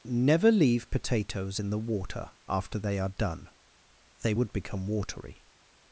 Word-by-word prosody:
Never 135 - +5
leave 125 - +4
potatoes 105 -3 -2
in 100 0 -3
the 105 - 0
water 110 -4 -5 0.2
after 95 +2 -2
they 100 -1 -1
are 95 0 -1
done; 95 -4 -4 0.7
they 110 -2 +2
would 120 +3 0
become 95 -2 -5
watery. 105 0 -5
105 Hz, 140 wpm, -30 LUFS, 100-120 Hz, 0.7 s, Never